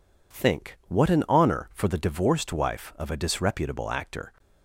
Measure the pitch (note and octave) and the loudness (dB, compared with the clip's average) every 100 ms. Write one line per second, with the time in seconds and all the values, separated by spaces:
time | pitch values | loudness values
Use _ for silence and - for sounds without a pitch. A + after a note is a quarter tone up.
0 | _ _ _ - B2+ D#2 - - _ F#2 | _ _ _ 0 0 2 -6 -20 _ 2
1 | D#3+ E3 - C#3+ D3+ D2 - - G2 E2+ | 4 4 4 4 4 2 -6 -4 -2 0
2 | F#2 C#2+ G2+ D#3+ - E2 C2+ A1+ - - | -2 0 0 0 -2 -2 -2 -4 -14 -10
3 | D2 D2+ D#2+ - F#2 - D2 B1+ A1 B1 | -8 -4 -4 0 -2 -2 -4 -4 -4 -6
4 | - - - _ _ _ | -6 -12 -12 _ _ _